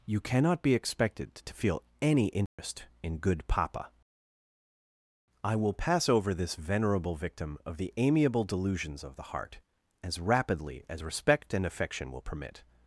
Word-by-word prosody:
You 105 -1 0
cannot 135 - +3
be 140 -3 +6
expected 120 - 0
to - - -13
feel - - -1 0.2
any 145 -7 +5
interest 100 +1 -5 0.2
in 80 -1 -5
good 90 -2 0
Papa. - - -2 1.5
I 105 +1 +1
will 105 -2 +2
pass 165 - +2
over 105 -5 +5
this 90 -1 -3
venerable 95 0 0
victim 80 -2 -7
of 80 - -8
the 95 0 -5
amiable 135 -3 +4
delusions 90 -6 -3
of 65 -2 -14
the - - -13
heart, - - -7 0.4
as 90 -2 -4
rapidly 85 - +1
as 80 -1 -9
respect 145 - +2
and 95 -3 +1
affection 70 -5 -4
will 65 - -11
permit. 75 -3 -11
95 Hz, 155 wpm, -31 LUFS, 80-115 Hz, 1.5 s, be